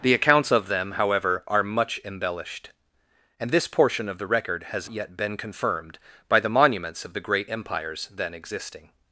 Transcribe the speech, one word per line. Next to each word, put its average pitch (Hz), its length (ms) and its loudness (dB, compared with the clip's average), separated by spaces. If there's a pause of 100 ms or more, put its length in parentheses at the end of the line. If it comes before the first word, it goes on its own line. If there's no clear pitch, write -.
The 127 140 6
accounts 147 360 6
of 107 160 4
them, 95 260 -2
however, 95 540 0
are 104 160 2
much 110 400 -2
embellished; 92 680 -8 (680)
and 123 120 -4
this 165 160 2
portion 120 420 2
of 92 80 -8
the 98 80 -6
record 95 440 0
has 98 200 -6
yet 104 260 -8
been 104 220 -4
confirmed 90 640 -4 (280)
by 110 120 6
the 107 100 0
monuments 110 540 2
of 90 100 -14
the 98 60 -4
great 101 280 -2
empires 85 640 -6
then 92 220 -6
existing. 82 560 -12 (220)